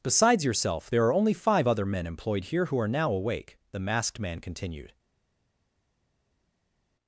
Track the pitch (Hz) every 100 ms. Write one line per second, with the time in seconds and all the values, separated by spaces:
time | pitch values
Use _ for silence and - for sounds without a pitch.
0 | 135 - 226 240 139 107 104 80 - 117
1 | 113 165 214 202 - 202 120 107 98 95
2 | 85 80 - 101 90 165 175 131 107 139
3 | 160 95 104 85 - - _ 98 95 113
4 | 113 - 95 82 - 82 92 78 62 _
5 | _ _ _ _ _ _ _ _ _ _
6 | _ _ _ _ _ _ _ _ _ _